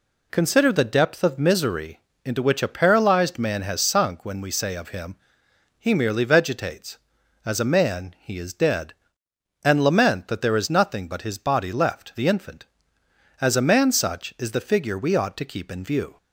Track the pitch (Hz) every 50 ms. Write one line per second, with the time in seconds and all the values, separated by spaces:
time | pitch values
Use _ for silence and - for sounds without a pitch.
0 | _ _ _ _ _ _ - - 170 - - 262 277 277 202 156 127 110 - 135
1 | 156 - - - - 170 135 135 143 165 202 190 156 117 90 78 78 80 82 _
2 | _ _ _ _ _ 131 120 135 123 139 135 - 127 113 - - 170 180 208 226
3 | 220 208 190 180 180 156 - - 117 110 104 101 95 98 92 - - - - 196
4 | 185 104 87 - _ 107 95 95 98 98 - - - 98 92 87 82 - - 92
5 | 85 87 95 _ _ _ _ _ _ _ _ _ _ _ _ _ _ 233 226 156
6 | 123 110 104 117 123 113 147 165 165 - 120 - 107 87 78 - - - - _
7 | _ _ _ _ _ _ _ _ _ 110 110 113 117 123 160 190 175 117 92 90
8 | 92 90 - _ _ - 98 90 87 92 - _ 160 156 117 82 80 - - _
9 | _ _ _ _ _ _ _ _ _ _ _ _ - 143 147 147 143 139 160 208
10 | 254 220 110 90 87 - 117 - - 117 110 110 101 - 160 180 202 - - 104
11 | 92 82 92 90 - 110 98 98 _ 139 139 123 98 90 101 131 165 143 - _
12 | _ - _ - 123 165 214 190 - - 80 80 - _ _ _ _ _ _ _
13 | _ _ _ _ _ _ _ _ 135 131 117 127 123 151 202 262 277 262 247 -
14 | - 95 85 90 - - - - 123 113 - 127 - - 214 208 147 110 196 95
15 | 113 160 196 156 101 92 - - 143 - - 101 85 - 95 90 92 - 147 139
16 | 92 - - _ _ _